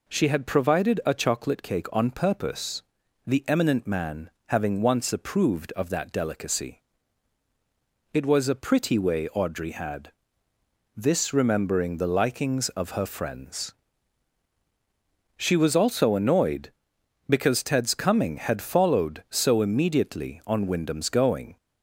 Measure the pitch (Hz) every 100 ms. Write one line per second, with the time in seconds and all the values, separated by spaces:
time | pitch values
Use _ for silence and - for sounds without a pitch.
0 | _ - 147 147 127 147 135 160 196 214
1 | - 135 - 113 - 139 - 92 - 110
2 | 120 - 185 196 67 - - - _ _
3 | _ _ - 135 - 156 165 127 101 95
4 | 82 76 80 _ _ 117 104 101 117 127
5 | - 101 - 196 165 85 82 - 87 87
6 | 73 98 80 76 78 - 65 - _ _
7 | _ _ _ _ _ _ _ _ _ _
8 | _ 151 139 143 131 131 - 262 - 110
9 | 92 80 78 104 90 80 80 - 80 73
10 | - _ _ _ _ _ _ _ _ -
11 | 123 165 - 139 123 104 95 92 87 85
12 | 90 92 117 - 139 131 123 - 92 -
13 | 98 - 73 64 65 - - _ _ _
14 | _ _ _ _ _ _ _ _ _ _
15 | _ _ _ _ - 175 156 160 233 -
16 | 120 101 104 180 95 71 69 _ _ _
17 | _ _ - 135 143 123 - 135 120 -
18 | - 220 104 76 - 107 - 175 185 120
19 | 80 78 _ - - 113 101 113 170 151
20 | - - 67 71 - 110 95 87 80 78
21 | - 120 131 76 60 - _ _